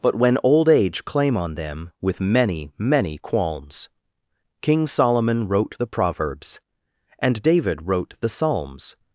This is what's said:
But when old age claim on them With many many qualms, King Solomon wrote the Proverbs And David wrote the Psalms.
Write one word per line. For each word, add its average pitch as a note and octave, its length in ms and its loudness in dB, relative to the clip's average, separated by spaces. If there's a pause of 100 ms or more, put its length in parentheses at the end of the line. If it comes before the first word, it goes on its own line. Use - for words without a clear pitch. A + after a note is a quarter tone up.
But B2+ 140 2
when B2 280 4
old D3+ 240 4
age A2+ 380 2
claim C#3+ 320 0
on E2+ 180 -4
them D#2 360 -8 (100)
With F#2+ 180 -2
many F#2+ 580 0
many G#2 400 0
qualms, D#2 720 -4 (760)
King D#3 240 2
Solomon A#2 640 2
wrote G2 300 0
the A#2+ 100 -4
Proverbs D#2+ 720 -4 (600)
And A#2 240 0
David G2+ 460 2
wrote F#2 320 -2
the A#2 80 -2
Psalms. F2 680 -4 (180)